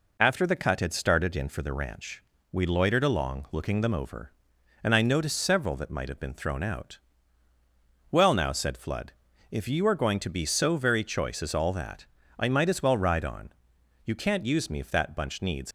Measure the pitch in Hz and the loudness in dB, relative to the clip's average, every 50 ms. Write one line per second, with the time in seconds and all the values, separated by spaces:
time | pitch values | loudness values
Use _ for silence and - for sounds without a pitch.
0 | _ _ _ - 110 127 135 - 180 175 185 - - 110 95 - 92 85 - - | _ _ _ 4 4 4 4 2 0 0 0 0 2 0 2 2 0 -2 -2 0
1 | - 101 87 82 87 90 87 73 67 73 - - 71 71 65 71 71 62 50 50 | 2 4 4 4 4 0 -2 -2 -4 -4 -4 -6 -6 -4 -4 -4 -6 -6 -8 -12
2 | - - - - _ _ _ _ _ _ - 92 92 85 87 87 92 101 113 127 | -12 -14 -14 -16 _ _ _ _ _ _ -2 0 0 2 4 4 4 4 4 4
3 | 143 147 117 80 67 65 67 67 69 - - 78 - - 101 104 107 117 104 76 | 2 2 2 0 0 -2 -4 -8 -8 -4 -6 -4 -2 0 0 0 0 0 0 -2
4 | 67 - - 55 - - _ _ _ _ _ _ _ _ _ _ - 110 113 110 | -4 -6 -8 -14 -14 -14 _ _ _ _ _ _ _ _ _ _ 2 4 4 4
5 | 110 120 135 156 156 147 - - - - 180 196 139 92 71 67 69 - 78 67 | 6 4 2 2 2 0 -2 -2 0 2 2 2 2 -2 -4 -4 -6 -6 -6 -6
6 | 67 67 67 - 73 67 64 - - 78 69 67 85 110 90 - - _ - - | -6 -6 -8 -8 -8 -8 -8 -6 -4 -4 -2 -2 -2 -4 -4 -6 -10 _ -20 -20
7 | _ _ _ _ _ _ _ _ _ _ _ _ _ _ _ _ _ _ _ _ | _ _ _ _ _ _ _ _ _ _ _ _ _ _ _ _ _ _ _ _
8 | _ - - 160 196 190 143 92 76 67 69 - - 71 65 - - - 67 58 | _ 2 4 6 6 6 6 4 2 0 -2 -2 -2 -4 -4 -4 -8 -6 -6 -6
9 | - - - _ _ _ _ _ _ _ - 110 107 117 139 160 196 220 208 151 | -8 -12 -18 _ _ _ _ _ _ _ -6 -4 -2 -2 -2 0 2 2 2 2
10 | 131 110 101 101 - 98 78 92 80 - - - 143 151 170 147 127 123 117 110 | 2 2 2 0 -2 -4 -4 -2 -2 0 0 2 2 2 0 2 2 2 2 2
11 | 107 - - - 76 62 - - 80 76 - 78 80 87 92 92 65 53 - - | 0 -2 -2 -2 -2 -2 -4 -6 -6 -2 0 0 0 0 0 -2 -6 -8 -10 -16
12 | - _ _ _ _ _ _ - 113 123 131 139 160 180 175 - - 131 131 107 | -18 _ _ _ _ _ _ -4 -2 0 2 2 2 0 0 0 2 2 2 4
13 | 92 90 85 82 82 69 57 50 52 60 _ _ _ _ _ _ _ _ _ _ | 2 2 2 2 -2 -4 -8 -10 -16 -18 _ _ _ _ _ _ _ _ _ _
14 | _ - 110 - - 202 208 185 151 117 147 160 - - 78 71 69 - - 85 | _ -6 -6 -2 0 -2 -2 0 0 0 -2 -2 -2 -4 -6 -8 -6 -2 0 0
15 | 73 - 73 - 73 67 - - 95 95 78 67 65 - | 0 -2 -4 -6 -6 -6 -6 -4 -2 -2 -2 -2 -6 -8